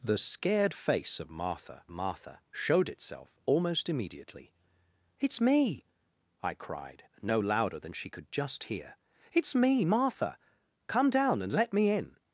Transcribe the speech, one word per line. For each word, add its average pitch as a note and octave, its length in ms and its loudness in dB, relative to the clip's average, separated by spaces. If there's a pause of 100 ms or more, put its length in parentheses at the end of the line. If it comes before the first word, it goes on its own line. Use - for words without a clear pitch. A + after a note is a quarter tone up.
The G#2+ 140 2
scared G3+ 560 0
face - 460 -2
of D2+ 100 -10
Martha E2 600 -6
Martha F2+ 500 -6 (100)
showed - 380 2
itself - 560 -12
almost E3+ 460 2
immediately. E2 640 -6 (680)
"It's - 180 0
me!" B3+ 460 4 (580)
I E2+ 120 -4
cried, C#2+ 500 -10 (160)
no A2 180 2
louder G2+ 440 0
than D#2+ 120 -10
she - 160 -10
could - 220 -14
just - 400 -6
hear; F2 260 -6 (360)
"it's - 240 0
me, B3+ 280 4
Martha! F#3 540 0 (480)
Come C4+ 240 4
down A#3+ 320 2
and F#2+ 100 -2
let G#3+ 200 0
me G#3 180 4
in." - 240 -2 (180)